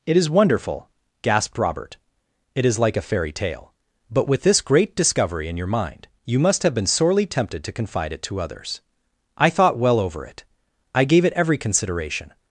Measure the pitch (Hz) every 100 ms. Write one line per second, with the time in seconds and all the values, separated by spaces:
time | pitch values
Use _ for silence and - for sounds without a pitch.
0 | - 170 160 170 208 110 - 69 - _
1 | _ _ 113 107 - - 92 76 - -
2 | _ _ _ _ _ - 127 113 113 104
3 | - 104 78 - 95 69 - _ _ _
4 | _ 120 143 135 185 208 - 143 214 -
5 | 170 - 95 85 78 85 90 113 82 -
6 | - _ - 123 170 196 170 117 98 -
7 | 165 196 208 - 104 85 - - 107 90
8 | 80 78 - 95 82 53 - - _ _
9 | _ _ _ - 160 165 185 117 123 117
10 | 92 78 62 - _ _ _ _ _ 127
11 | 135 170 175 175 165 151 113 98 95 85
12 | 78 - 73 _ _